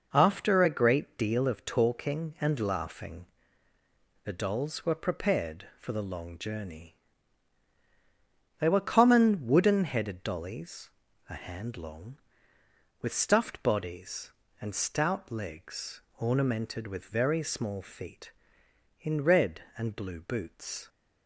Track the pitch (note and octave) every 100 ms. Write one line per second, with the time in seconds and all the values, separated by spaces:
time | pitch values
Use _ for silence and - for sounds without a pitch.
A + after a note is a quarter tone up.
0 | _ C#3 F3+ G3 - F#3+ F3 D3 A#2+ C#3
1 | - - G#2+ A#2 C3+ A2 - - A#2 B2
2 | - D3+ E3 D3+ D3+ C#3 G2+ F#2 D#2+ -
3 | F2 E2 F2+ _ _ _ _ _ _ _
4 | _ _ - F2+ G2+ G#2+ D3+ - - D#3
5 | - E3+ G#3 D3+ E2 D#2+ - _ - G#2+
6 | G2 F2 E2+ E2+ A2 G#2+ G2 D#2 E2+ _
7 | _ _ _ _ _ _ _ _ _ _
8 | _ _ _ _ _ _ D#3+ F#3+ G3 -
9 | B3 A#3+ A3+ G3 A#2 D3+ G3 G3+ E3+ B2
10 | G#2 F#2 - F2 F2 A#2+ E3+ - - _
11 | _ _ - E2+ - F2+ A#2 G#2+ D#2+ D#2
12 | G2+ C#3 _ _ _ _ _ _ _ _
13 | A#2+ - - G#3+ - - A#2+ G#2 F2+ F2+
14 | F#2 - - _ _ _ G#2+ - - -
15 | D#3 F#3+ - A2+ F#2 D#2+ - - - -
16 | _ - A#2 C3 C3+ A2 A2+ - G#2+ F#2+
17 | - A2+ C3 E3 D3 - A2 G2+ - -
18 | E2+ - - _ _ _ _ _ _ _
19 | D#3 D#3 C#3+ F3+ G2+ D#2+ - - A2+ G#2
20 | F#2+ E2+ - A#2+ E2 _ - - - _
21 | _ _